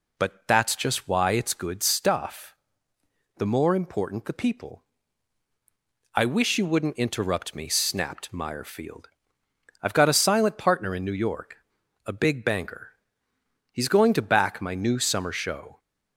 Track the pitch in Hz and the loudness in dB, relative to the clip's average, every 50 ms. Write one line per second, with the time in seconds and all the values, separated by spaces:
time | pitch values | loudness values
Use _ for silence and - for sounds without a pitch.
0 | _ _ _ _ 95 95 _ _ _ - 113 113 113 - - - - 135 - - | _ _ _ _ -2 -2 _ _ _ 4 4 4 6 2 -4 -2 -2 -2 -2 -4
1 | - - 95 92 92 92 104 117 113 - - - - 85 90 104 - - - - | -4 -2 0 2 2 2 2 0 -2 -4 -6 -4 -6 -6 -6 -2 -2 -2 -2 0
2 | - 202 180 - - - - - - - _ _ _ _ _ _ _ _ _ _ | 0 0 0 0 -4 -8 -12 -14 -20 -20 _ _ _ _ _ _ _ _ _ _
3 | _ _ _ _ _ _ _ - 104 101 110 131 147 170 185 190 180 - - 104 | _ _ _ _ _ _ _ -4 -2 0 2 2 4 4 2 0 -2 -2 -4 -4
4 | 95 92 98 113 - - 156 - - 247 226 - - 76 - - _ _ _ _ | -4 -2 -4 -8 -8 -8 -6 -2 -2 -2 -2 -4 -12 -16 -16 -18 _ _ _ _
5 | _ _ _ _ _ _ _ _ _ _ _ _ _ _ _ _ _ _ _ _ | _ _ _ _ _ _ _ _ _ _ _ _ _ _ _ _ _ _ _ _
6 | _ _ - 110 113 120 143 226 240 - - - 202 160 160 160 156 151 - - | _ _ 0 0 2 2 2 0 0 0 0 0 0 2 2 0 0 0 -2 -2
7 | 120 117 - - 101 92 90 85 - - - 76 80 80 - - - - - 101 | -2 -2 -2 -4 0 0 0 -2 -2 -8 -10 -10 -6 -4 -2 -2 -2 -2 -2 -2
8 | 82 69 - - - - - 87 80 78 76 73 71 - - - 80 80 - - | -4 -4 -6 -12 -14 -12 -8 -8 -6 -6 -6 -10 -10 -12 -14 -12 -12 -12 -14 -18
9 | - _ _ _ _ _ _ _ _ _ _ _ _ _ _ _ - 101 - 156 | -20 _ _ _ _ _ _ _ _ _ _ _ _ _ _ _ -6 0 4 4
10 | 147 151 147 - - 190 202 220 220 208 214 - - 185 180 - 104 95 92 92 | 4 6 4 2 4 4 4 4 2 2 0 2 2 2 2 2 0 -4 -4 -2
11 | 92 98 101 95 110 107 82 - - _ - _ _ _ _ _ _ _ _ _ | -2 -2 -2 0 -2 -2 -2 -4 -10 _ -20 _ _ _ _ _ _ _ _ _
12 | _ - 101 101 151 156 147 127 107 120 107 95 82 - - - - - _ _ | _ -10 -4 0 0 0 0 0 -2 -2 0 0 -4 -8 -12 -16 -18 -20 _ _
13 | _ _ _ _ _ _ _ _ _ _ _ _ _ _ _ - 123 - 196 196 | _ _ _ _ _ _ _ _ _ _ _ _ _ _ _ -4 0 4 6 6
14 | 220 233 220 151 113 98 110 107 98 98 - - 101 90 92 92 98 117 123 123 | 6 6 4 2 2 4 4 4 4 2 -2 -4 -6 -4 -2 0 2 2 2 2
15 | - - - 98 90 87 85 - - 90 80 71 - 76 - _ _ _ _ _ | 0 -2 -2 -2 -2 -4 -6 -4 -6 -6 -6 -8 -10 -18 -20 _ _ _ _ _
16 | _ _ _ | _ _ _